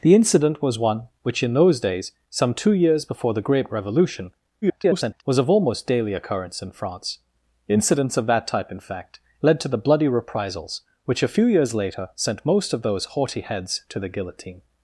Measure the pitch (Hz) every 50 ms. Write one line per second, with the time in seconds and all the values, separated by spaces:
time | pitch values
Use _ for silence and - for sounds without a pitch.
0 | - 160 185 220 226 - - 160 143 151 156 - - 135 117 110 117 110 107 113
1 | 120 - _ _ _ 127 - - 131 120 120 139 170 185 156 117 - 98 92 92
2 | 95 - _ _ _ _ - - 135 120 120 - - 208 208 185 175 165 156 151
3 | - _ - - - 120 107 110 98 - 139 135 123 - - 110 95 101 107 147
4 | 185 - - - 92 92 _ _ _ _ _ _ 220 190 - _ - 175 190 -
5 | - 113 - _ _ - 127 131 131 135 190 214 185 127 104 - - - 127 120
6 | 113 104 98 87 - - 107 95 92 87 - - - 95 _ - - 95 90 90
7 | - - - _ _ _ _ _ _ _ _ _ _ - 104 107 - - 180 143
8 | 139 127 - 131 110 117 117 110 - - - 104 95 - 92 90 - - 95 90
9 | - _ - - _ _ _ _ - 151 160 156 - 143 127 110 104 139 151 151
10 | 156 143 123 120 117 - - 113 101 95 87 85 78 - - - _ _ _ _
11 | _ - 123 - - 120 - - 226 247 214 170 143 117 113 107 101 95 - -
12 | 92 - _ - - 120 107 - _ 139 185 208 190 - - 120 - 113 101 92
13 | - - - 143 135 - - 110 - - 113 95 92 95 - - _ _ - 101
14 | 98 92 92 101 95 90 - - - 92 90 90 _ _ _ _